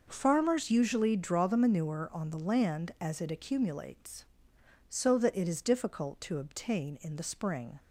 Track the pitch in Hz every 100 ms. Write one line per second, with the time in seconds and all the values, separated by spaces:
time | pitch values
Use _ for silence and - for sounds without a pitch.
0 | - - 269 302 320 320 - 226 226 233
1 | 220 214 175 175 185 233 240 190 156 156
2 | 160 165 156 156 165 240 202 156 165 -
3 | 160 156 160 156 - 269 214 143 67 -
4 | - - - _ _ _ - _ _ -
5 | 262 254 226 190 175 165 - 247 208 -
6 | 143 - - 156 147 - - 214 143 147
7 | 165 151 165 - 208 143 117 139 _